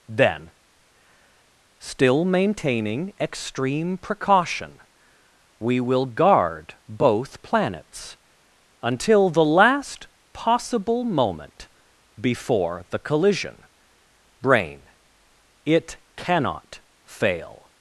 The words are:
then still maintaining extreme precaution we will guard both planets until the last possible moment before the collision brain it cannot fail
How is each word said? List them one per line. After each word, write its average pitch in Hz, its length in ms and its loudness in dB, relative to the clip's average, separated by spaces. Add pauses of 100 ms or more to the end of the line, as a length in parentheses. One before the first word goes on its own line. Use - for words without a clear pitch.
then 90 440 0 (1300)
still 139 460 2
maintaining 175 960 -2
extreme 151 760 -4
precaution 175 840 -2 (800)
we 123 220 0
will 131 260 0
guard 110 680 2 (140)
both 113 540 0
planets - 720 -4 (680)
until 185 480 2
the 160 140 4
last - 600 2 (260)
possible 233 720 -2
moment 110 640 -4 (520)
before 95 680 -2
the 110 80 -6
collision 151 680 -2 (760)
brain 92 400 2 (840)
it 160 320 0 (180)
cannot 139 680 -4 (240)
fail - 680 -4 (100)